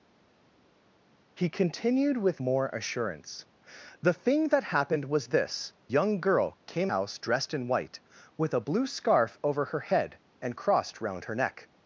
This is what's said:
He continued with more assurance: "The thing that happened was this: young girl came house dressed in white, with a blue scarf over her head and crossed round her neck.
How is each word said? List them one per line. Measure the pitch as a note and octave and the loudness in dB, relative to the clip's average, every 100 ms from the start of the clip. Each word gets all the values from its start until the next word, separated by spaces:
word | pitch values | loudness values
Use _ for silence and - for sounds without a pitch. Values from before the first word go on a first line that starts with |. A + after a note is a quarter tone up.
| _ _ _ _ _ _ _ _ _ _ _ _ _ - | _ _ _ _ _ _ _ _ _ _ _ _ _ -4
He | F3 | -2
continued | - F3+ - A#3 B3+ C#4+ B3+ | 0 -2 0 0 2 2 2
with | F#3+ - | 0 0
more | B2+ C3 C3+ | 0 0 0
assurance: | A2+ - B2+ A2 D#2+ - - - _ - - - - | -4 -6 -4 -4 -6 -12 -16 -18 _ -20 -20 -20 0
"The | E3 | 0
thing | E3 - D4 D#4 | 2 2 2 4
that | C#4+ | 2
happened | G#3 D3+ C#3+ D#3 C3+ | 2 0 2 -2 0
was | D3 - | -2 2
this: | D3+ E2 - - _ - | 0 0 -6 -10 _ -2
young | B2+ G3+ G3+ | 0 2 0
girl | F#3+ D#3+ F2+ - - | 2 2 2 -4 -8
came | E3 F#3+ | -4 0
house | G2 G2 - | -2 -4 -6
dressed | A2+ B2 - | -2 -2 0
in | D3 A#2+ | -6 -2
white, | B2 D2+ - _ - - - | -2 -2 -14 _ -20 -20 -4
with | D#3+ | 0
a | B2+ | 0
blue | A2+ F#3+ C4 | 0 -2 -2
scarf | - A#3 D#3+ A2+ - | -2 4 4 4 0
over | D3 C#3+ C#3 | -2 0 -2
her | D3+ - | -4 0
head | F3+ E2+ - _ _ | 0 0 -8 _ _
and | B2+ A#2+ | -8 -4
crossed | - F3 - - | 2 2 0 -6
round | G#2+ F#2 | -6 -4
her | - A2 | -6 -2
neck. | A#2+ - - _ | -2 -4 -20 _